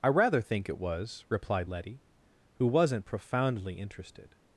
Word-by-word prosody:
"I 130 - +6
rather 205 - +6
think 105 -2 -3
it - - -5
was," 95 +6 -5
replied 100 -4 -1
Letty, 95 +9 -9 0.5
who 125 - +1
wasn't 130 - +4
profoundly 110 -4 -1
interested. 100 +1 -14
110 Hz, 145 wpm, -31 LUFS, 95-125 Hz, 0.5 s, I